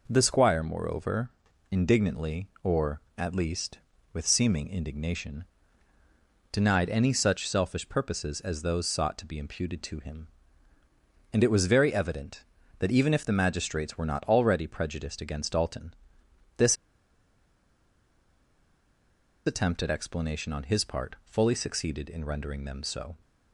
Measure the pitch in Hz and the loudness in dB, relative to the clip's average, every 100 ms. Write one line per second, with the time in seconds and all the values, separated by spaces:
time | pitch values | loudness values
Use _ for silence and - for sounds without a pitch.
0 | - 123 123 - 120 80 80 82 82 80 | 2 2 4 6 4 4 -2 -4 -4 -4
1 | - 101 123 _ _ _ _ 92 87 117 | -2 -2 -4 _ _ _ _ 0 4 4
2 | 98 69 80 80 98 _ 98 82 76 73 | 4 0 -4 -4 -8 _ 0 2 0 -4
3 | _ - 87 92 85 87 - - _ _ | _ -6 -4 -2 -2 -4 -8 -12 _ _
4 | _ 82 - - 120 82 73 92 73 71 | _ -6 0 2 4 2 -2 -4 -4 -4
5 | 80 87 - 71 - _ _ _ _ _ | -4 -4 -6 -10 -14 _ _ _ _ _
6 | _ _ _ _ _ - 104 95 90 113 | _ _ _ _ _ 2 4 4 2 2
7 | 127 127 104 95 - 101 87 87 - 135 | 2 2 2 0 0 0 0 -4 -4 -4
8 | - - 76 73 98 78 85 85 - - | -2 -6 -6 -6 -6 -4 0 0 -2 -2
9 | 78 - 80 76 76 - 90 82 - 78 | -2 -4 -10 -10 -10 -6 -6 -6 -8 -10
10 | 67 78 80 _ _ _ _ _ _ _ | -10 -12 -16 _ _ _ _ _ _ _
11 | _ _ _ 110 117 104 92 123 147 104 | _ _ _ 4 6 6 6 6 6 2
12 | 87 76 73 - _ _ _ - 95 127 | -2 -4 -10 -16 _ _ _ -4 2 4
13 | 139 156 - 98 92 85 - 80 76 - | 4 2 2 2 2 0 -2 -4 -4 -4
14 | 80 71 - 113 113 87 80 - 80 76 | -2 -2 4 4 6 2 -2 -4 -4 -4
15 | 71 - 78 78 - 82 82 - 82 - | -8 -10 -6 -6 -2 0 0 -4 -14 -18
16 | - - _ _ _ - 120 - _ _ | -20 -20 _ _ _ 2 2 2 _ _
17 | _ _ _ _ _ _ _ _ _ _ | _ _ _ _ _ _ _ _ _ _
18 | _ _ _ _ _ _ _ _ _ _ | _ _ _ _ _ _ _ _ _ _
19 | _ _ _ _ - - 90 82 80 78 | _ _ _ _ -6 0 0 0 -2 -4
20 | - 85 80 78 - 73 71 104 - 69 | -4 -4 -2 -4 -4 -6 -2 -2 0 -4
21 | 64 - _ - 113 120 - - 82 71 | -6 -12 _ 2 2 2 -4 -4 -4 -6
22 | 73 82 73 73 73 69 69 67 69 - | -8 -8 -6 -4 -4 -6 -8 -8 -8 -8
23 | 69 82 _ _ _ | -10 -14 _ _ _